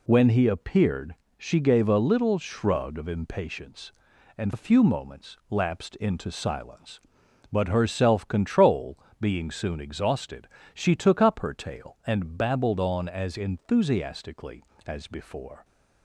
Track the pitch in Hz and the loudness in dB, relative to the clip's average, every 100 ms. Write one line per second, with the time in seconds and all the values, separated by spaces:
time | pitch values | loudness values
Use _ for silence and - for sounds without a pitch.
0 | - 120 123 117 120 98 - 190 147 67 | 4 6 6 6 4 0 0 2 2 0
1 | 76 - _ _ - 165 139 120 107 104 | -10 -16 _ _ -2 2 4 4 4 2
2 | 123 240 233 196 - - 104 80 65 76 | 2 2 0 -2 -6 -4 0 0 -4 -8
3 | 82 85 82 - 80 - 69 - - _ | -8 -8 -6 -8 -10 -12 -16 -18 -20 _
4 | _ _ _ - 104 - - 240 208 80 | _ _ _ -6 -6 -6 4 6 6 2
5 | 67 69 - - _ 104 87 80 - - | -6 -18 -20 -20 _ -2 -2 -4 -12 -6
6 | 107 87 - - 98 71 58 - - - | -4 -4 -6 -6 -6 -6 -10 -20 -20 -20
7 | _ _ _ _ _ 104 95 113 113 - | _ _ _ _ _ -2 0 2 0 4
8 | 123 107 - 104 95 - 185 73 64 69 | 4 4 0 -2 0 6 4 4 -6 -16
9 | _ _ 107 90 80 - 98 80 71 76 | _ _ -2 -2 -6 -6 -6 -6 -10 -4
10 | 101 135 - 71 - - - - - 165 | -2 -2 -6 -16 -18 -20 -20 -4 0 2
11 | 196 185 220 - 80 - - - - _ | 2 4 2 2 -8 -8 -12 -14 -18 _
12 | - 107 82 85 113 135 123 95 92 90 | -2 -2 -2 -4 -2 0 0 0 0 -2
13 | 87 92 95 95 98 90 - 240 165 110 | -4 -6 -6 -6 -6 -6 0 0 2 -2
14 | 69 - - - 71 64 _ _ - 76 | -4 -10 -16 -14 -16 -16 _ _ -12 -12
15 | - 78 - 73 67 73 _ _ _ _ | -10 -16 -12 -14 -14 -18 _ _ _ _